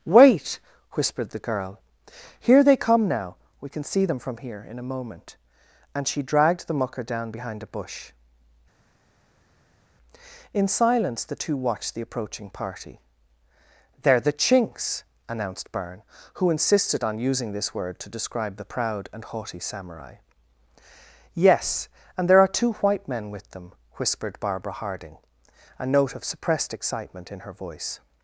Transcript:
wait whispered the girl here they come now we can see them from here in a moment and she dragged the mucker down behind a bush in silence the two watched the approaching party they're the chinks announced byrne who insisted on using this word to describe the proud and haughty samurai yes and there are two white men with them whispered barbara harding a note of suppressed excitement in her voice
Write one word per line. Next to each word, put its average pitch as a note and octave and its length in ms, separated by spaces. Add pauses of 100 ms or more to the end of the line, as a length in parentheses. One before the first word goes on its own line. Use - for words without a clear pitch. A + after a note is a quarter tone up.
wait G#3+ 540 (340)
whispered - 360
the - 160
girl G2+ 340 (600)
here C4+ 240
they C#4 120
come A3+ 320
now G#2 300 (220)
we C#3+ 100
can D3+ 140
see F#3+ 240
them D3 120
from A#2+ 200
here G#2+ 260
in A#2+ 160
a B2+ 140
moment A#2+ 420 (580)
and C#3 140
she D3 140
dragged D3+ 460
the D3+ 120
mucker B2+ 240
down A#2 280
behind A2+ 300
a G#2+ 120
bush - 400 (2500)
in G3 140
silence A3+ 560
the C#3 120
two D3+ 200
watched B2+ 380
the A#2 80
approaching G#2+ 480
party F#2 500 (1000)
they're B2+ 180
the C#3+ 120
chinks - 720 (240)
announced G#2 440
byrne F#2 300 (320)
who F3+ 160
insisted D#3 540
on A2 160
using B2 320
this G2+ 240
word F#2 240
to - 100
describe G#2+ 460
the - 160
proud A2 420
and A2+ 100
haughty A2+ 360
samurai F2 560 (1200)
yes - 540 (280)
and F3 100
there F#3+ 120
are F#3+ 80
two A#3 240
white G3+ 360
men A2 220
with G2+ 220
them F2+ 240 (220)
whispered - 420
barbara G2 320
harding F2+ 480 (580)
a C3 80
note C3+ 300
of A#2+ 80
suppressed - 500
excitement G#2 560
in F#2+ 120
her G2+ 100
voice F2 480 (240)